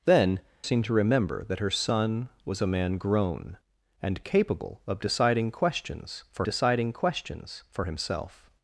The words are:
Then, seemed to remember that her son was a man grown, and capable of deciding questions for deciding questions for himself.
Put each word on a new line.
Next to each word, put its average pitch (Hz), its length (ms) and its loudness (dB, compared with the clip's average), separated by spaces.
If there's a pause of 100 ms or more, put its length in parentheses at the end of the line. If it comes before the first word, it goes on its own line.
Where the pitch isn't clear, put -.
Then, 101 340 6 (220)
seemed 120 240 0
to 113 80 -2
remember 107 520 2
that - 160 -4
her 101 100 0
son 113 580 0 (160)
was 98 160 -4
a 104 60 2
man 92 300 0
grown, 95 600 0 (460)
and 95 200 -2
capable - 640 0
of 107 140 -6
deciding 117 500 2
questions - 800 -4
for - 160 -2
deciding 117 480 0
questions - 760 -4
for 95 160 -4
himself. - 680 -6 (120)